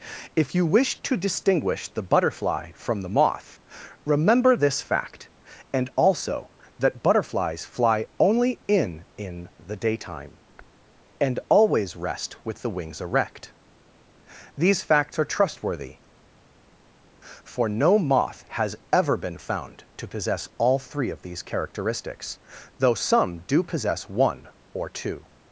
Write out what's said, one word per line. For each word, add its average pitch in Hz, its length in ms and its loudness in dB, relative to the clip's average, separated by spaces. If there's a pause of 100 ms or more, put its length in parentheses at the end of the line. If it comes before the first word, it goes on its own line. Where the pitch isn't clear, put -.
(340)
If 156 200 0
you 180 100 4
wish 208 380 2
to 190 220 -2
distinguish 147 640 0
the - 140 -6
Butterfly 92 720 0
from 107 300 -4
the 92 80 -8
Moth, 123 500 0 (440)
remember 220 520 4
this 143 280 2
fact, - 480 -4 (440)
and 127 240 0
also 135 560 0 (240)
that 135 240 0
Butterflies 104 640 0
fly 110 420 0 (100)
only 233 480 2
in 95 420 0 (100)
in 87 400 -8
the 87 180 -10
daytime 90 640 -4 (800)
and 131 180 0 (120)
always 151 480 2
rest 85 480 -8
with - 160 -8
the 120 80 -4
wings 87 320 -8
erect. 98 520 -4 (1040)
These 190 280 2
facts 147 360 2
are 156 60 2
trustworthy, 87 760 -2 (1200)
for - 480 -4
no 139 320 4
Moth 135 520 0
has 107 260 -2 (160)
ever 151 240 2
been 85 220 -6
found - 480 -8 (100)
to 110 100 -10
possess 101 400 -4 (100)
all 131 220 2
three 135 300 -4
of 80 120 -8
these 87 220 -10
characteristics, - 960 -6 (400)
though 127 160 4
some 110 440 2
do 139 220 0
possess 107 480 -4
one 95 380 0 (260)
or 85 160 -4
two. - 380 -8 (240)